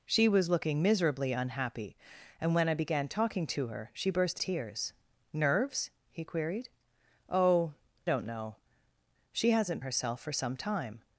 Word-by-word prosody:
She 225 0 +6
was 195 -5 +4
looking 155 -3 +1
miserably 160 -9 +3
unhappy, 125 -3 -3 0.4
and 165 +1 +1
when 170 -1 +4
I 160 - +3
began 155 -2 -1
talking 205 -3 -1
to 135 -1 -2
her 110 0 -9
she 190 - -1
burst 180 -1 +1
tears" 120 - -3 0.4
"Nerves?" 190 - +2 0.2
he 165 - -7
queried. 170 +10 -4 0.6
"Oh, 180 -4 +4 0.3
don't - - +1
know. 110 -1 -7 0.8
She 235 - +3
hasn't 215 -7 +2
herself 125 -2 -1
for 150 - -7
some 130 -2 -1
time. 130 - -4
160 Hz, 145 wpm, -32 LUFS, 130-185 Hz, 0.8 s, She